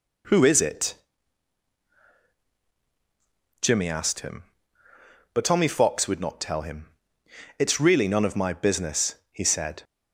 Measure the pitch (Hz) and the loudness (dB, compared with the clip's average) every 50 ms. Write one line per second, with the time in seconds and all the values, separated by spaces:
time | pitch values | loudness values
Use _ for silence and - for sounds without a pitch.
0 | _ _ _ _ _ - 214 196 127 139 160 - 87 76 - - - - - _ | _ _ _ _ _ 2 4 6 6 6 6 4 2 0 -4 -6 -8 -8 -8 _
1 | _ _ _ _ _ _ _ _ _ _ _ _ _ _ _ _ _ _ _ _ | _ _ _ _ _ _ _ _ _ _ _ _ _ _ _ _ _ _ _ _
2 | _ _ _ _ _ _ _ _ _ _ _ _ _ _ _ _ _ _ _ _ | _ _ _ _ _ _ _ _ _ _ _ _ _ _ _ _ _ _ _ _
3 | _ _ _ _ _ _ _ _ _ _ _ _ - - 120 104 90 85 80 78 | _ _ _ _ _ _ _ _ _ _ _ _ 0 0 2 2 0 -2 -4 -4
4 | 80 - - - - 78 - - - _ _ _ _ _ _ _ _ - - - | -4 -6 -6 -6 -10 -14 -14 -16 -20 _ _ _ _ _ _ _ _ -20 -20 -20
5 | - - - _ _ _ _ 120 - - 175 175 170 143 - - 120 - - - | -20 -20 -20 _ _ _ _ -4 0 0 2 2 2 0 2 2 2 2 2 -2
6 | - - 98 - 92 78 - _ - - 82 78 76 80 73 78 78 - _ _ | -4 -4 -4 -4 -6 -10 -8 _ -8 -6 -6 -6 -6 -8 -12 -14 -16 -20 _ _
7 | _ _ _ _ _ _ - - - - _ - 139 - - - 143 170 185 143 | _ _ _ _ _ _ -20 -20 -20 -20 _ -2 -2 -2 0 2 2 4 4 4
8 | 107 95 101 107 104 98 - 101 92 92 87 - - 101 92 87 90 78 76 - | 2 2 2 2 0 0 0 -2 -2 -2 -4 0 0 0 0 0 -4 -6 -4 -4
9 | - - - _ _ _ _ - 95 - - 87 80 78 76 - - _ _ _ | -4 -4 -6 _ _ _ _ -4 -2 -2 -2 -2 -4 -8 -8 -12 -20 _ _ _
10 | _ _ | _ _